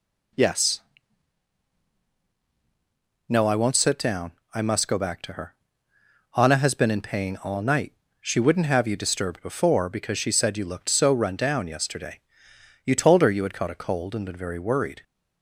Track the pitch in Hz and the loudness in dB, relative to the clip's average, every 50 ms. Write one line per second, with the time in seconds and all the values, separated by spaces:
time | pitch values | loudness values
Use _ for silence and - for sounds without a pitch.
0 | _ _ _ _ _ _ _ - 123 95 87 - - - - - _ _ _ _ | _ _ _ _ _ _ _ 2 2 2 2 0 -2 -2 -2 -4 _ _ _ _
1 | _ _ _ _ _ _ _ _ _ _ _ _ _ _ _ _ _ _ _ _ | _ _ _ _ _ _ _ _ _ _ _ _ _ _ _ _ _ _ _ _
2 | _ _ _ _ _ _ _ _ _ _ _ _ _ _ _ _ _ _ _ _ | _ _ _ _ _ _ _ _ _ _ _ _ _ _ _ _ _ _ _ _
3 | _ _ _ _ _ - 120 117 110 107 107 107 113 127 131 - - - 139 - | _ _ _ _ _ 0 2 4 4 4 2 2 2 2 2 2 2 2 0 0
4 | - 123 101 90 87 87 - _ _ _ - 113 110 110 110 101 - - 117 95 | -2 -4 -4 -4 -8 -10 -14 _ _ _ -6 -4 0 0 0 0 0 -2 -2 -2
5 | 98 90 85 - - - - - 80 - _ _ _ _ _ _ _ _ _ _ | -2 -4 -6 -8 -12 -14 -12 -12 -12 -14 _ _ _ _ _ _ _ _ _ _
6 | _ _ _ _ _ _ - - 117 131 139 131 139 139 127 - 127 110 110 104 | _ _ _ _ _ _ 2 4 6 6 6 4 2 0 2 2 0 2 2 -2
7 | - - - 101 98 95 95 - - 98 98 101 101 127 147 143 95 - _ _ | -4 -4 -4 -4 -4 -4 -6 -8 -6 -6 -6 -4 -2 -2 -2 -2 -4 -6 _ _
8 | _ _ _ _ _ - - 120 113 139 165 185 165 143 143 127 117 117 104 92 | _ _ _ _ _ -2 -2 2 2 4 2 2 0 2 2 2 2 0 -4 -4
9 | 101 - - - 104 92 85 - - 92 - - - 175 151 101 90 90 - - | -4 -4 -4 -2 -4 -6 -6 -10 -14 -14 -4 0 2 2 4 2 0 -2 -6 -8
10 | - - 104 - - 117 104 - - 110 101 107 98 85 90 90 _ - - - | -6 -6 -6 -4 -2 -2 0 0 0 0 -2 -4 -6 -6 -8 -8 _ -2 0 2
11 | 151 139 139 120 110 95 95 90 123 139 147 131 95 82 80 76 - - - 82 | 4 4 4 2 0 -2 -2 -2 -2 -2 -2 -2 -4 -6 -6 -6 -8 -8 -8 -10
12 | 85 76 - _ _ _ _ _ _ - - - - - _ _ _ - 131 - | -12 -12 -14 _ _ _ _ _ _ -20 -20 -20 -20 -20 _ _ _ -2 -2 4
13 | - 151 175 180 165 117 98 101 98 95 - - 92 87 85 _ - - 98 85 | 8 8 8 8 6 4 4 2 -2 -4 -4 -6 -6 -6 -6 _ -4 -4 -4 -4
14 | 85 98 113 113 98 95 87 92 92 87 87 87 87 107 127 143 110 - - - | -4 -6 -8 -8 -8 -8 -8 -8 -8 -8 -8 -6 -2 -2 0 0 -2 -4 -8 -16
15 | - _ _ _ _ _ _ _ | -20 _ _ _ _ _ _ _